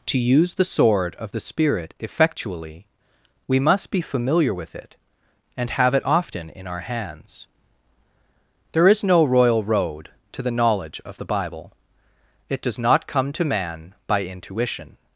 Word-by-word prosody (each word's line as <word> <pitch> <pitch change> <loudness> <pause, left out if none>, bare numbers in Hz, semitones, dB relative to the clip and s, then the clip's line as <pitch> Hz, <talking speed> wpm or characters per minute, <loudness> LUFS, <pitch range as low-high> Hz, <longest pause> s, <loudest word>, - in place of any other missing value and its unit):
To 130 - +1
use 140 +9 +3
the 185 - +3
sword 100 - +4
of 110 -3 -10
the - - -4
Spirit 145 - 0
effectually, 95 - -2 0.6
we 130 0 +3
must 150 +8 +2
be 190 - 0
familiar 140 0 0
with 85 -4 -10
it, - - -14 0.6
and 125 -1 -4
have 125 0 +2
it 135 - +1
often 140 - -1
in 95 +3 -14
our 90 0 -6
hands. 100 -8 -8 1.2
There 165 +3 +5
is 210 +2 +6
no 180 -4 +5
royal 125 -5 +4
road 85 -8 -2 0.2
to - - -7
the 125 -1 -2
knowledge 115 -4 0
of - - -13
the - - -9
Bible. - - -5 0.8
It - - -3
does - - -3
not - - +3
come 135 0 -1
to 170 +2 -1
man 90 - -4
by 100 -2 +1
intuition. 95 +6 -6
120 Hz, 160 wpm, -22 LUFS, 95-145 Hz, 1.2 s, is